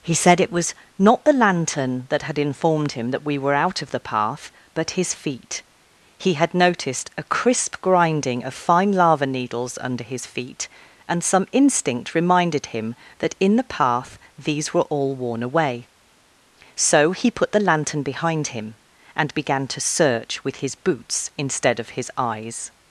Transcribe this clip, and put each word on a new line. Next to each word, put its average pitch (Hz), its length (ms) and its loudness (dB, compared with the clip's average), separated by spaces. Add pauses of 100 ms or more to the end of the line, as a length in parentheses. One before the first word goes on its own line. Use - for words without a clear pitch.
He 170 120 -4
said 175 260 4
it 180 120 0
was 175 220 -2 (240)
not 214 280 4
the 302 80 6
lantern 156 760 0
that 147 140 -2
had 151 160 -6
informed 147 540 0
him 120 180 -4
that 135 140 -4
we 147 120 -2
were 139 160 0
out 160 280 0
of 143 100 -10
the 127 80 -4
path, 113 520 -2 (220)
but 160 180 -4
his 180 220 -2
feet. - 480 -8 (560)
He 185 160 0
had 160 200 0
noticed 180 640 0
a 156 60 -10
crisp - 580 0
grinding 160 640 2
of 131 100 -8
fine 185 380 2
lava 165 360 4
needles 123 520 -4
under 127 240 -6
his 117 220 -8
feet, - 420 -10 (400)
and 170 160 -2
some 190 280 2
instinct 185 640 2
reminded 175 520 2
him 113 280 -6 (240)
that - 200 -4
in 202 180 4
the 254 60 0
path 127 540 0 (200)
these 151 360 -4
were 175 160 2
all 139 260 0
worn 120 280 -4
away. 127 440 -2 (880)
So 156 360 4
he 208 180 0
put - 220 -2
the 214 80 2
lantern 156 420 0
behind 151 460 -2
him, 110 280 -10 (400)
and 147 200 -2
began 135 320 -2
to - 140 -8
search - 640 0
with 135 140 -6
his 135 160 -6
boots - 640 -4
instead 131 420 0
of 113 100 -10
his - 280 -8
eyes. 113 540 -6 (180)